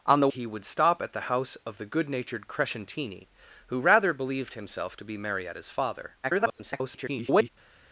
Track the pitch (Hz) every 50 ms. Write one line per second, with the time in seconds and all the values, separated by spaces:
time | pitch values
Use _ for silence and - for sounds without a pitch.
0 | _ - 143 143 139 139 - 135 120 113 107 107 95 - - - 156 170 175 -
1 | - - - 107 101 - 127 127 131 - - - _ 117 107 - 113 104 - 160
2 | 165 143 139 127 123 - 123 110 - - - - 143 - - 117 101 - - 156
3 | 143 110 92 95 - _ _ _ - - - - _ _ 127 127 127 170 202 226
4 | 196 185 151 131 135 131 135 135 127 - - 113 104 95 - 92 87 92 - -
5 | 104 107 107 101 104 104 101 95 92 85 85 87 - - - - 135 120 101 -
6 | - - - _ - 135 170 196 202 - _ - - - - - 135 127 - -
7 | - 127 143 117 120 - 143 196 117 117 _ _ _ _ _ _ _ _